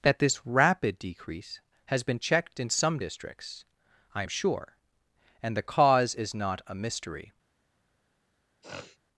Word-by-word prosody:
That 140 -1 +5
this 140 -4 +1
rapid 135 - +4
decrease 90 -3 -12 0.2
has 135 -2 -1
been 125 0 -3
checked 160 +7 0
in 120 -3 -5
some 155 +7 +2
districts, - - -11 0.5
I - - -3
am - - -5
sure, - - -3 0.7
and 115 -1 -5
the 105 - -1
cause 130 -5 +5
is 110 -3 -6
not 100 -2 -4
a 95 - -11
mystery. 110 +4 -8
120 Hz, 130 wpm, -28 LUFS, 105-140 Hz, 0.7 s, That